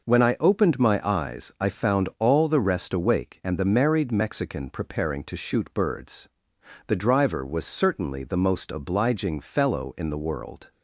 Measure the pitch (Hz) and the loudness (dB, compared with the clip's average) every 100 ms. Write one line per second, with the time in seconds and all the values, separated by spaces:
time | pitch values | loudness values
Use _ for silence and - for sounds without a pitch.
0 | - 120 120 - 160 202 196 127 120 104 | 4 4 4 4 2 4 2 4 4 4
1 | 90 95 69 62 - _ 98 - 110 98 | 0 -2 -2 -8 -14 _ -4 0 0 2
2 | 92 _ 113 147 160 147 98 90 - 90 | 0 _ 2 4 2 2 2 -2 -2 -2
3 | 95 107 62 - - 87 95 110 147 160 | 2 0 -2 -10 -4 0 2 4 2 0
4 | 131 107 107 - 87 78 67 - - - | 0 0 -2 -4 -6 -6 -8 -8 -6 -4
5 | 82 71 - 90 - 123 92 - 82 62 | -2 -4 -6 -10 -4 -4 -2 -2 -2 -4
6 | 71 - - _ _ _ - - - 90 | -12 -18 -20 _ _ _ -20 -20 -4 0
7 | 107 131 139 78 67 80 - - 190 - | 2 2 2 -2 -4 -6 -6 0 0 0
8 | 80 67 65 90 95 92 - 76 71 95 | -6 -6 -4 0 2 0 -4 -10 -4 0
9 | 117 107 98 76 - - 139 78 67 - | 0 0 -2 -4 -4 -2 0 -2 -6 -6
10 | 80 76 78 69 53 - - _ | -6 -4 -4 -6 -8 -14 -20 _